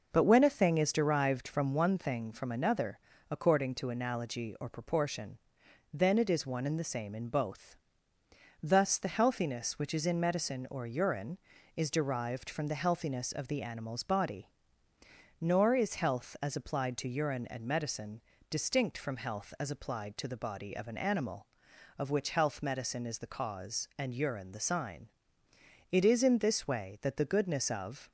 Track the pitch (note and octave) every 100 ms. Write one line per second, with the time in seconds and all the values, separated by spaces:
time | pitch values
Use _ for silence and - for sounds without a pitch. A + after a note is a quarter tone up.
0 | _ E3 D3+ A#3+ C#4+ - F3+ D#3+ D3+ -
1 | D3+ D3 C3+ C3 - - C#3 C#3+ F3 F#3+
2 | - A#2+ A2+ G#2+ C3 A#2+ E3+ A3 A2 -
3 | _ _ _ D3 F3 D3+ C3+ B2+ B2+ A#2+
4 | B2 A#2+ A#2+ A#2 A2+ - B2 - - E3
5 | D3 - G2+ A2 _ _ - - _ D3
6 | F#3 G#3+ G#3+ E3 C3+ B2 C#3 D#3+ E3 B2
7 | G#2 G#2+ A#2 C#3+ G#2+ F#2+ - - _ _
8 | _ _ _ - - _ D3+ F#3+ G3 -
9 | - - A#3+ - E3 A#2+ - - D3 D#3+
10 | D#3+ E3+ E3+ E3+ - C3 B2+ C3+ A#2 B2
11 | F#3+ A2+ G#2+ F#3 _ - _ - D#3 D#3+
12 | C#3 B2+ A#2+ C3 - - D3+ C#3+ F3 E3+
13 | D3+ B2+ B2 - B2+ C#3+ A#2 A2+ A2+ A#2+
14 | - F#3+ E3 G2 - _ _ _ _ _
15 | - - - _ E3 F3+ G#3+ C4 G#3+ -
16 | D#3+ B2 - - C#3+ C3+ - C#3+ B2+ B2
17 | B2+ B2+ D3+ C3 A#2+ A#2 A2+ D#3+ D#3 -
18 | G#2+ A2 _ _ _ D#3 - C4 G#3+ -
19 | - C3 C3 G#2 - - C3+ C#3+ - A#2+
20 | G#2 - B2 A#2+ A#2 G2 G2+ - A2 A2
21 | F#3+ G3+ A#2 G2+ - _ _ - - -
22 | C3+ C#3+ - E3+ D3+ - C#3+ C3 B2 B2
23 | A#2+ A2+ - - A#2+ F#2+ G2 - - -
24 | C3+ A#2+ D3 A2 F#2 G#2 - F3 A#2+ E2
25 | - _ _ _ _ _ - - _ F#3
26 | G3 A#3+ C4 A#3+ G#3 - - A#2+ F#2+ G#2
27 | C#3 - D3 G3 F#3 C#3+ - G#2+ F#2+ C3+
28 | -